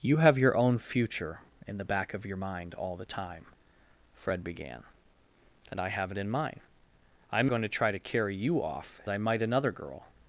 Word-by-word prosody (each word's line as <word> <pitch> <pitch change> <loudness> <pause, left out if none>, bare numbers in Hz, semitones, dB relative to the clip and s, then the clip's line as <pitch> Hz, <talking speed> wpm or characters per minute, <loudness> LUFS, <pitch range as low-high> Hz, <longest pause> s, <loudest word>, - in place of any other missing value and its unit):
"You 145 +5 +5
have 155 -3 +9
your 130 -1 +6
own 120 0 +5
future 115 0 -2 0.3
in 100 - -7
the 100 - -6
back 100 +1 -1
of 105 - -7
your 95 -1 -6
mind 90 -3 -7
all 90 -1 -5
the 90 - -11
time," 90 -4 -7 0.7
Fred 95 -2 -2
began, 70 -8 -10 0.9
"and - - -8
I 90 +1 -1
have 95 -2 -2
it 100 - -7
in 100 +1 -3
mine. - - -2 0.7
I'm 120 +4 +4
going 120 -3 +2
to 105 - -1
try 105 - +3
to 100 - -5
carry 100 +1 0
you 95 - +1
off, - - -7
I 100 - 0
might 110 +2 +1
another 125 +3 +3
girl. - - -12
100 Hz, 200 wpm, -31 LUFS, 95-115 Hz, 0.9 s, have